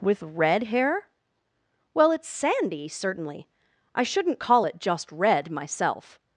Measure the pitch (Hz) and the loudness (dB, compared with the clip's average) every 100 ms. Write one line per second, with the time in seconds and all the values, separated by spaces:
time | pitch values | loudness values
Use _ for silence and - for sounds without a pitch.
0 | 196 208 160 160 156 190 226 240 269 370 | 2 0 -4 0 2 2 2 0 2 -2
1 | - _ _ _ _ _ _ _ _ 320 | -6 _ _ _ _ _ _ _ _ 4
2 | 311 320 - - 285 523 269 151 151 - | 4 4 -4 -4 -2 0 -2 -4 -10 -6
3 | 190 180 156 147 - _ _ _ _ - | -6 -4 -10 -10 -18 _ _ _ _ -4
4 | 247 381 349 254 - 240 175 - 196 170 | 0 0 0 -2 2 4 4 -2 -2 -2
5 | - 156 208 160 156 151 143 - 170 104 | -6 -2 2 2 -2 -8 -8 -2 -2 -2
6 | - - _ | -12 -20 _